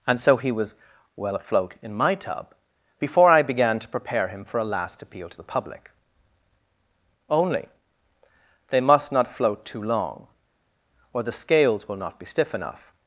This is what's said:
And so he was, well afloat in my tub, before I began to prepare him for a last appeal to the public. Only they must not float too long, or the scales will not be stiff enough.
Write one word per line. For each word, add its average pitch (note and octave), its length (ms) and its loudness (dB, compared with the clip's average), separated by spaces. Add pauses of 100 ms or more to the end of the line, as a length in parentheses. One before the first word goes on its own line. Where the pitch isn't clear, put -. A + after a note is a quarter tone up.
And B2 120 2
so C3+ 180 4
he C3 140 -4
was, A2 240 -4 (420)
well G2 180 -4
afloat F#2+ 480 -2
in G#2+ 100 -12
my C#3+ 220 0
tub, - 380 -12 (460)
before F3 300 6
I D#3+ 120 8
began B2 380 0
to - 80 -12
prepare A2 420 -4
him G2 160 -12
for - 140 -4
a A2 60 -2
last F#2 360 -6
appeal F2 280 -14
to - 80 -20
the - 140 -18
public. - 380 -8 (1400)
Only D3+ 380 0 (1000)
they C3 120 2
must C#3+ 300 4
not C3 220 0
float - 320 -2
too G#2 180 -10
long, G#2+ 440 -4 (840)
or A#2+ 100 -4
the A2+ 100 -6
scales C3+ 560 2
will G2+ 80 -8
not F#2 220 -10
be F2+ 80 -18
stiff - 280 -2
enough. - 380 -10 (160)